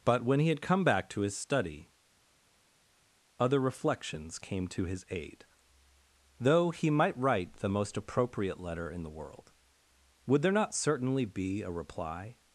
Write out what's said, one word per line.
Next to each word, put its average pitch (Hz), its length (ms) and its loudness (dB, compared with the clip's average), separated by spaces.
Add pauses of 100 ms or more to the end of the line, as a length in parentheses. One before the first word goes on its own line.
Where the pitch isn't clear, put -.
But 120 200 4
when 135 160 4
he 156 100 4
had 151 120 0
come 185 220 2
back 107 260 2
to - 120 -4
his 101 140 -2
study, 82 560 -4 (1500)
other 127 200 4
reflections 127 800 -2
came 92 300 -4
to 98 160 -2
his 92 240 -6
aid. - 360 -10 (920)
Though 165 320 4
he 160 180 0
might 156 280 4
write 123 400 0
the 104 120 -2
most 101 280 0
appropriate 104 600 -2
letter 85 300 -6
in 85 140 -8
the 80 60 -10
world, 76 440 -14 (720)
would 139 160 4
there 185 100 2
not 208 240 2
certainly 131 500 0
be 95 360 -2
a 95 100 -6
reply? 85 680 -8 (180)